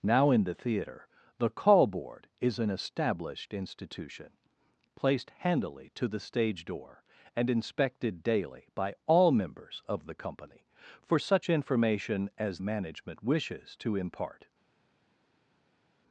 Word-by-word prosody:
Now 130 +7 +6
in 110 -6 +6
the 90 -1 -3
theatre 115 -4 -4 0.3
the - - +2
Call - - +8
Board - - -8
is 125 -2 +1
an 110 -3 +1
established 95 - -3
institution, 95 -3 -9 0.6
placed 135 -2 +1
handily 70 - -1
to 125 - -1
the 105 -1 -5
stage 110 -7 -1
door - - -10 0.3
and 120 +1 +1
inspected 120 - -1
daily 95 - -1
by 100 +1 -3
all 170 +2 +8
members 90 - -2
of - - -4
the - - -10
company - - -12 0.4
for 165 - +2
such 190 +3 +2
information 115 -9 +2
as 105 -5 -3
management 100 -5 -6
wishes - - -2
to 110 - -2
impart. 90 -3 -6
110 Hz, 125 wpm, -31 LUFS, 95-125 Hz, 0.6 s, Call